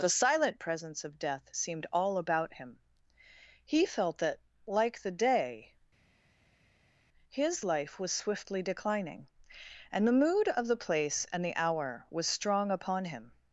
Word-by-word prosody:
The 180 - +4
silent 280 - +5
presence 165 -2 -5
of 155 0 -12
Death 135 -2 -5
seemed 165 -2 -2
all 190 +3 +2
about 165 -2 0
him. 125 -2 -16 0.8
He 315 +4 +4
felt - - -1
that, - - -1 0.3
like 220 +3 +1
the 195 - -3
day, 175 - +1 1.5
his 300 - -1
life 155 -5 -1
was 185 -2 -2
swiftly 200 -2 -2
declining, 195 -2 -3 0.6
and 195 +4 +2
the 245 +3 +6
mood 365 +7 +4
of 245 -7 0
the 240 - +4
place 155 -8 0
and 180 0 -2
the 175 - -2
hour 155 -7 -1
was 165 -1 -2
strong 200 -1 +2
upon 190 0 -2
him. 120 -9 -10
185 Hz, 145 wpm, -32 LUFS, 160-220 Hz, 1.5 s, the